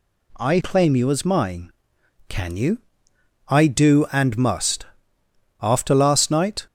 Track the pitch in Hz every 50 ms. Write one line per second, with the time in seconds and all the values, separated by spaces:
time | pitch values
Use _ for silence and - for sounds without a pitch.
0 | _ _ _ _ _ _ - - 113 131 170 185 - - - 190 180 156 135 127
1 | 120 131 143 131 - 180 196 175 113 92 90 87 87 85 _ _ _ _ _ _
2 | _ _ _ _ - _ - 107 90 85 87 92 117 160 220 - _ _ _ _
3 | _ _ _ _ _ _ _ _ _ - 139 147 160 156 113 - 147 151 143 143
4 | 151 - - 139 135 131 110 110 127 117 92 - - - - - - - _ _
5 | _ _ _ _ _ _ _ _ _ _ _ _ 107 107 123 - - - 139 135
6 | 139 143 147 135 - - 151 156 180 208 - - - _